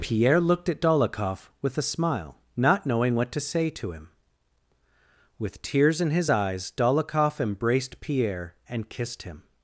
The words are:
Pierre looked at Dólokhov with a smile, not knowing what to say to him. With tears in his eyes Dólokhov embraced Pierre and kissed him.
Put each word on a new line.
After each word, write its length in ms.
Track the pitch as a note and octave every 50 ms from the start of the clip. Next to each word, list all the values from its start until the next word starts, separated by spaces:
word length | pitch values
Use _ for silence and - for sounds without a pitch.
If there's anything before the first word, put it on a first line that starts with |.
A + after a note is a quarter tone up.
Pierre 400 | - - A#2 G#2+ A2+ B2+ D3+ F3
looked 260 | E3+ E3+ F3 E3+ -
at 140 | F3 D#3 -
Dólokhov 680 | - E3 D#3+ D3+ A#2+ G#2 - - G#2+ F#2+ F#2+ - - - _ _
with 160 | - C3+ B2+
a 60 | D3+ C#3
smile, 520 | - - - E3+ E3+ C#3+ G2+ D#2+ C#2+ - _ _ _ _
not 300 | A#2+ B2 C#3+ F#3 G3 -
knowing 260 | C#3 A#2+ A#2 A#2+ B2+ A#2+
what 180 | A#2 B2 B2
to 80 | - D3
say 300 | C#3 - - E3 E3 D#3+
to 220 | D#3 - - F#2
him. 180 | E2 D#2 D#2 - _ _ _ _ _ _ _ _ _ _ _ _ _ _ _ _ _ _ _ _ _ _ _ _ _
With 240 | _ A2+ G2 - -
tears 400 | - - - C#3 C#3+ D3+ D#3+ D#3
in 80 | F3 D#3
his 220 | D3+ F3 E3+ D3
eyes 420 | B2+ G#2+ G2+ F#2+ F#2 F#2 F#2 - _
Dólokhov 640 | - A#2+ A#2+ C3+ D#3 D3+ - - D#3 D3+ D3+ - -
embraced 600 | C3 G#2+ G2+ F#2+ A#2 A#2 B2 C3+ B2+ - - _
Pierre 560 | - - D3 C3 A#2+ G#2 F#2+ F2+ F2 E2 _ _ _
and 220 | - B2+ A#2 G#2+ _
kissed 340 | - - A#2+ A2+ - - -
him. 200 | F2+ D#2 D2+ _ _ _ _